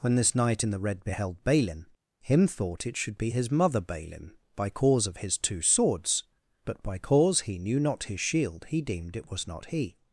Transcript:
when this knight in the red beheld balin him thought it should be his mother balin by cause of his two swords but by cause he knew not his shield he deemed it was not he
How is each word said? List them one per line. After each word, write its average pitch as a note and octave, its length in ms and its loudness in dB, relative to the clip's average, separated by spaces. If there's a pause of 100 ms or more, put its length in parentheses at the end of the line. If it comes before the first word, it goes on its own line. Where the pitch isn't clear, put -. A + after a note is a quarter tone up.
when A#2+ 140 4
this B2 180 4
knight A#2+ 320 2
in A2 80 0
the G2 80 -4
red G2 240 -2
beheld F#2+ 400 -4
balin G#2+ 420 2 (360)
him E3+ 260 6
thought F2 400 -4
it A#2+ 80 -6
should - 220 -6
be A2+ 140 -2
his A#2+ 200 -2
mother D3 300 4
balin D#2+ 540 -10 (200)
by G2+ 140 -2
cause C3 380 4
of F2+ 100 -8
his G2 200 -4
two F2+ 240 -4
swords - 640 0 (420)
but - 160 -6
by F#2+ 180 -6
cause D#3+ 420 4
he F#2+ 180 -6
knew A2+ 220 0
not D3 240 -2
his G2 160 -6
shield G#2 480 -2
he D#3+ 120 -2
deemed F2 360 -6
it - 120 -10
was - 180 -6
not E2 200 -12
he D3 300 -4 (160)